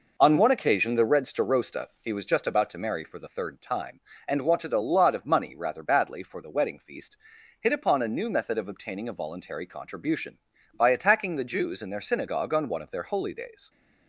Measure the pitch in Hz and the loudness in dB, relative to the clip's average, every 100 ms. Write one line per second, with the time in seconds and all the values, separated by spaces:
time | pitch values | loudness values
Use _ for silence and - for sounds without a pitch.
0 | _ _ 147 156 233 254 143 101 113 117 | _ _ 6 8 6 6 2 2 4 4
1 | 113 143 131 - 104 127 113 - 62 _ | 4 4 2 -2 2 2 0 -6 -10 _
2 | 117 101 98 120 - 104 104 87 107 87 | -6 -4 0 0 2 0 0 -4 -4 -4
3 | 80 85 76 - 87 69 - 120 64 - | -8 -14 -10 -6 -6 -8 -6 -6 -6 -14
4 | _ - - 143 135 170 151 113 117 180 | _ -16 -4 -2 2 0 2 -2 2 4
5 | 170 107 131 156 80 69 82 80 78 139 | 4 2 0 0 0 -6 -6 -6 2 2
6 | 104 - - 90 78 139 151 - - 69 | 2 -6 -12 -12 -4 -2 -2 -4 -16 -16
7 | - - - - - _ 233 285 202 143 | -14 -16 -20 -20 -20 _ -2 0 2 2
8 | 117 127 233 170 - 110 98 98 - 95 | 0 -2 -2 -2 -2 -4 -4 -10 -10 -8
9 | 117 87 78 87 - 78 90 76 67 90 | -8 -6 -8 -8 -10 -10 -8 -12 -12 -8
10 | 117 160 - _ _ _ _ _ 120 123 | -4 -4 -4 _ _ _ _ _ 2 4
11 | 190 220 190 151 123 185 120 95 98 101 | 2 2 0 -4 -4 -4 -4 -6 -8 -8
12 | - 226 101 80 101 156 139 80 76 92 | -2 -4 -2 -2 0 -2 -2 -4 -4 -8
13 | - 202 123 76 53 - - _ _ _ | -4 -4 -4 -8 -12 -14 -16 _ _ _